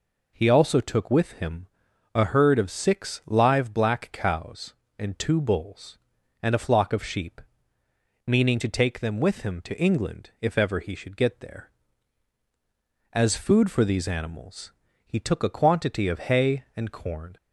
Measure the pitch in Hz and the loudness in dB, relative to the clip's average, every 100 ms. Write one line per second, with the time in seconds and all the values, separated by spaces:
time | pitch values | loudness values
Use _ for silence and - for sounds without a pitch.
0 | _ _ _ _ 113 127 160 135 - 117 | _ _ _ _ 4 4 4 0 0 -4
1 | - 139 - - 82 82 92 _ _ _ | 2 0 0 -6 -8 -8 -14 _ _ _
2 | _ 113 107 135 143 131 98 - - - | _ 0 2 4 4 4 0 -2 0 0
3 | - - - 110 120 135 123 110 110 120 | -6 -14 0 4 4 2 0 0 0 0
4 | - - 98 80 - 80 - _ _ - | -6 -4 -2 -2 -8 -16 -18 _ _ -8
5 | 101 98 - 160 131 90 92 - - _ | -8 -6 -2 0 2 -2 -2 -18 -20 _
6 | _ _ _ _ 113 117 - 113 98 107 | _ _ _ _ -2 -2 2 2 2 -2
7 | - - 82 - - _ _ _ _ _ | -4 -8 -8 -14 -20 _ _ _ _ _
8 | _ _ - 123 127 120 113 - 123 - | _ _ 0 2 2 0 -2 0 0 0
9 | 113 107 170 - 104 87 - - 180 170 | -6 0 0 -2 -8 -8 -10 -2 0 0
10 | 87 82 - _ 113 110 101 92 - 92 | -2 -8 -20 _ -2 0 0 0 -4 -12
11 | 95 98 123 _ - - - _ _ _ | -14 0 -2 _ -18 -18 -20 _ _ _
12 | _ _ _ _ _ _ _ _ _ _ | _ _ _ _ _ _ _ _ _ _
13 | _ - 117 - - 208 208 - 101 95 | _ 0 2 0 4 4 4 2 2 0
14 | 87 85 80 78 58 - - _ _ _ | -2 -6 -6 -12 -16 -18 -20 _ _ _
15 | _ 113 - 170 107 - 151 170 156 - | _ -6 -2 -2 -2 2 2 2 -2 -2
16 | 95 85 - 127 135 135 _ - 113 - | -2 -4 0 0 2 -2 _ -10 -10 -8
17 | 87 82 85 92 _ | -10 -10 -12 -20 _